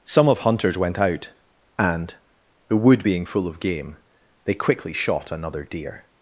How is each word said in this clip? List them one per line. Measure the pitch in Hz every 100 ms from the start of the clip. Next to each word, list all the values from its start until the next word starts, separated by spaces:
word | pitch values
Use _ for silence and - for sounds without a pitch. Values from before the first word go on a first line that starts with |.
Some | - 156 147
of | 123
hunters | 113 113 98 90
went | 90 92
out, | 98 85 - _ _ _ _ -
and, | 95 82 85 - _ _ _ _ _
the | 110
wood | 123 120
being | 101 90
full | 87 104 90
of | 80
game, | 98 82 69 73 _ _ _ _
they | -
quickly | 98 - 127 -
shot | - - 76 -
another | 80 80 76
deer. | 73 82 73 - _ _